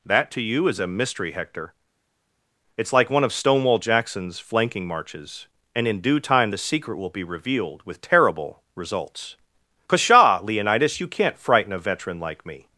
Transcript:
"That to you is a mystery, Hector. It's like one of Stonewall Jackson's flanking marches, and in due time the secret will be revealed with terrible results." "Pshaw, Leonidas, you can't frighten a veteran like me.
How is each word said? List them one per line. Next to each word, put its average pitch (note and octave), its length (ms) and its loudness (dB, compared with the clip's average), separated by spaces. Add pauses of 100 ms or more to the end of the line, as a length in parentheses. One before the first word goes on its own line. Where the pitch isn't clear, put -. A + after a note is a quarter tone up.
"That G#2+ 280 0
to C3 100 -6
you A#2+ 260 0
is G#2 120 -2
a F#2+ 80 -2
mystery, F2+ 460 -4
Hector. E2 420 -10 (1000)
It's A2+ 160 -4
like B2+ 160 6
one C#3 160 4
of A2+ 80 0
Stonewall C3 460 4
Jackson's G2+ 600 -2
flanking A2+ 480 -2
marches, D#2+ 600 -10 (280)
and A#2+ 140 0
in G2+ 140 -2
due D3 180 2
time A#2+ 300 -2
the G2+ 100 -6
secret D3 380 -6
will F#2 140 -8
be G2 120 -10
revealed F2 640 -6
with F2 160 -14
terrible F#2 640 2 (100)
results." F2 600 -8 (500)
"Pshaw, F3+ 560 6
Leonidas, G#2+ 560 0
you F3+ 80 -6
can't F3+ 320 -2
frighten G#2+ 340 2
a F#2 60 -4
veteran F2 400 -4
like D#2+ 260 -8
me. D2 220 -14 (120)